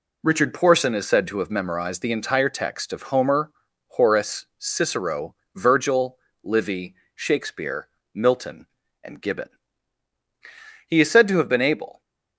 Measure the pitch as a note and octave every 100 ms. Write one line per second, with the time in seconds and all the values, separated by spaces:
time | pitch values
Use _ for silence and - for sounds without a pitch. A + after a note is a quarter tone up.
0 | _ _ D#3+ D#3 C3+ - F3 E3+ C3 A2
1 | - A2 F2+ G2 F2 G#2 F#2 E2+ F2 F#2
2 | A#2+ A2+ G#2+ C3 C3+ - F#2+ - - F2+
3 | - C3+ C3 C#3+ D#3 _ _ _ _ -
4 | A#2 G#2+ G#2 - - _ - - D#3+ A#2+
5 | F2+ D2 D#2+ _ _ F#2+ A#2+ C3+ C3+ C3
6 | B2+ _ _ _ F#2+ A2 G#2 F#2 F2+ _
7 | _ - - D3 - - D2 C#2 - _
8 | _ - A#2+ B2+ D#2 D2+ - _ _ _
9 | - - G2+ F#2 - _ _ _ _ _
10 | _ _ _ _ - - - - _ D#3+
11 | D3+ A#3 G#3 F#3 B2 B2 C3+ D#3 - -
12 | _ _ _